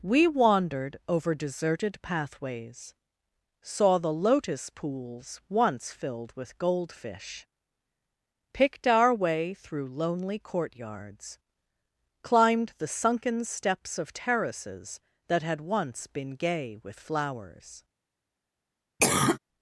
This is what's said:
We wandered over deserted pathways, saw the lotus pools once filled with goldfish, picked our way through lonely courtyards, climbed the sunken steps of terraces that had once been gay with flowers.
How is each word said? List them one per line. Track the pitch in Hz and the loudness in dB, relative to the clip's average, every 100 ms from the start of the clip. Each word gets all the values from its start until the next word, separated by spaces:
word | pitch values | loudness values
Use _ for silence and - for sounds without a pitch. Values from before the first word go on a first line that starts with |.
We | 180 262 | 4 6
wandered | 339 285 233 196 175 135 135 - - | 6 6 6 6 2 -4 -6 -8 -2
over | 170 170 | 0 0
deserted | 151 147 127 160 160 214 - | -2 -4 -2 -2 0 -2 -4
pathways, | - 175 143 - 135 117 117 123 - _ _ _ _ _ _ _ | -4 -4 -4 -8 -8 -8 -12 -16 -20 _ _ _ _ _ _ _
saw | - - 202 185 | -14 4 6 6
the | 165 | 2
lotus | 156 202 277 - 143 - | 2 4 4 2 -6 -8
pools | - 151 135 123 120 127 - _ | -8 -6 -6 -10 -12 -14 -18 _
once | 202 226 123 - | 2 2 0 -12
filled | - 147 117 117 - | -8 -8 -6 -10 -10
with | 127 - | -12 -2
goldfish, | 175 180 170 - 113 98 - - - _ _ _ _ _ _ _ _ _ _ | -2 0 -4 -10 -12 -12 -14 -16 -18 _ _ _ _ _ _ _ _ _ _
picked | - 269 - 254 | 2 2 2 2
our | 226 240 | 6 6
way | 233 175 160 170 | 4 2 2 -2
through | 196 - 151 131 | -6 -8 -6 -6
lonely | 131 165 180 190 214 | -2 -2 -2 -4 -6
courtyards, | - 180 156 120 113 104 104 101 - - _ _ _ _ _ _ _ _ | -4 -4 -4 -8 -12 -10 -14 -16 -18 -20 _ _ _ _ _ _ _ _
climbed | - 233 226 226 226 _ | 4 6 6 4 -2 _
the | 156 | -8
sunken | - 226 240 254 233 | 0 0 2 -2 -4
steps | 233 - 202 190 - - | -4 -4 -2 -2 -6 -8
of | 156 | -8
terraces | - - 240 151 - 104 95 95 - _ _ _ | -6 -2 0 -2 -6 -12 -12 -14 -18 _ _ _
that | 170 | 0
had | 160 156 | 0 -6
once | 156 214 147 117 - | -2 -2 -2 -8 -10
been | 143 135 131 | -8 -8 -4
gay | 170 170 127 107 | -2 -2 -6 -10
with | 98 | -14
flowers. | - - 156 143 123 92 - - - _ _ _ _ _ _ _ _ _ _ _ _ - - 139 - _ _ | -16 -4 -2 -2 -6 -12 -18 -20 -20 _ _ _ _ _ _ _ _ _ _ _ _ 2 4 4 2 _ _